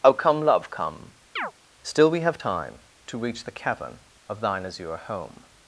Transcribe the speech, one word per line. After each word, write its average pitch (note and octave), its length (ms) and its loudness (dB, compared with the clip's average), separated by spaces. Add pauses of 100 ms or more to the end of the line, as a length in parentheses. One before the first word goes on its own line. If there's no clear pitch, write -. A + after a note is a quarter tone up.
O C3+ 120 8
come D3+ 260 2
Love C#3 300 2
come, D#2+ 420 -8 (680)
Still D#3 280 6
we E3+ 100 -2
have E3 180 0
time D#2+ 440 -4 (260)
to B2 140 -8
reach A#2 240 -6
the - 80 -12
cavern D2 480 -6 (280)
of G#2 120 -8
thine G2 260 -2
azure F2 300 -8
home." - 500 -10 (220)